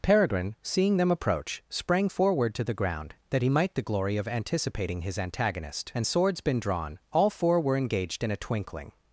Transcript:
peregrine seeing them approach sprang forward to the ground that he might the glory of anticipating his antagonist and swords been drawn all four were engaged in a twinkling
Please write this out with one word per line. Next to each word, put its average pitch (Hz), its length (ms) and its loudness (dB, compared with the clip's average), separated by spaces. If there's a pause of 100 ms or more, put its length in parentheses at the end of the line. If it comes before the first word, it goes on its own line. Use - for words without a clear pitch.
peregrine 110 600 4
seeing 196 340 2
them 180 140 4
approach - 580 0
sprang 190 400 0
forward 160 460 2
to 123 80 -2
the 110 120 -2
ground 80 400 -4 (160)
that 131 120 2
he 123 60 4
might 156 260 2
the 123 80 -2
glory 101 340 0
of 101 100 -2
anticipating 107 760 -4
his 92 160 -4
antagonist 90 760 -4
and 113 120 -2
swords 180 360 0
been 127 180 0
drawn 85 400 -2 (120)
all 190 180 4
four 170 300 2
were 135 180 0
engaged 110 460 -2
in 110 80 -2
a 101 60 -2
twinkling 87 560 -6 (200)